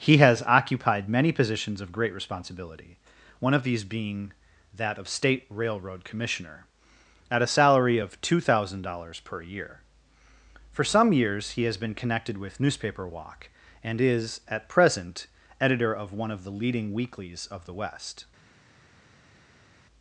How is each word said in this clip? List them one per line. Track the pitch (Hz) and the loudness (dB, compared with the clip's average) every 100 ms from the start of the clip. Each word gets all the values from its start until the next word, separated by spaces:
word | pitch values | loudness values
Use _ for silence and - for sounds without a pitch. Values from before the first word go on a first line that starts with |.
He | - 151 | 8 10
has | 139 117 120 | 10 6 6
occupied | 127 - 127 - 104 101 | 4 4 -2 0 0 0
many | 120 160 | 2 2
positions | 147 113 107 - 98 | 2 0 -2 -4 -8
of | 95 | -8
great | 95 113 | -4 -4
responsibility, | 92 - 92 87 92 87 80 - - _ - - _ | -4 -10 -10 -10 -12 -12 -14 -20 -20 _ -20 -20 _
one | 127 | 2
of | 143 | 2
these | 127 117 | 2 -2
being | 95 113 107 101 98 - _ _ _ | -2 -6 -4 -6 -8 -12 _ _ _
that | 98 110 104 | -6 -4 -4
of | 95 | -8
State | - 135 131 _ | -2 0 0 _
Railroad | 104 113 104 95 92 | -4 -4 -4 -8 -12
Commissioner, | - 107 117 - 82 73 - _ _ - _ _ _ | -10 -6 -4 -6 -8 -18 -20 _ _ -20 _ _ _
at | 120 | 0
a | 117 | 2
salary | - 143 135 123 117 | 6 6 6 4 2
of | 101 - | -2 -8
two | - 170 | 0 2
thousand | 147 113 98 95 | 4 2 2 -6
dollars | 92 87 85 80 - | -8 -10 -12 -16 -12
per | 92 | -12
year. | 85 98 82 - _ _ _ _ _ - - - - | -10 -10 -12 -16 _ _ _ _ _ -20 -20 -20 -12
For | - 143 | -4 2
some | 208 233 | 4 6
years | 151 110 101 - | 4 2 0 -6
he | - | -2
has | 117 101 | -2 -2
been | 113 | -6
connected | 104 123 113 - 101 | -4 -4 -4 -4 -8
with | 98 - | -10 -2
newspaper | 139 135 107 98 90 | 0 0 -8 -8 -10
walk, | 82 78 - - _ - - | -10 -14 -20 -20 _ -20 -12
and | 113 113 | -6 2
is | 131 120 113 - - | 2 2 -2 -10 -8
at | 110 - | -8 0
present | - 175 104 87 87 - _ _ - | 6 6 4 -8 -14 -18 _ _ -2
editor | 135 127 117 | 0 2 0
of | 104 104 | -2 -6
one | 101 110 | -6 -6
of | 104 92 | -6 -8
the | 101 | -4
leading | 120 120 107 | -2 -2 -4
weeklies | 104 123 - 92 87 - | -6 -6 -10 -14 -14 -14
of | 95 90 | -14 -12
the | |
West. | 90 98 - - - - _ _ _ _ _ _ - _ - _ _ _ _ _ _ _ _ | -10 -10 -10 -16 -16 -20 _ _ _ _ _ _ -20 _ -20 _ _ _ _ _ _ _ _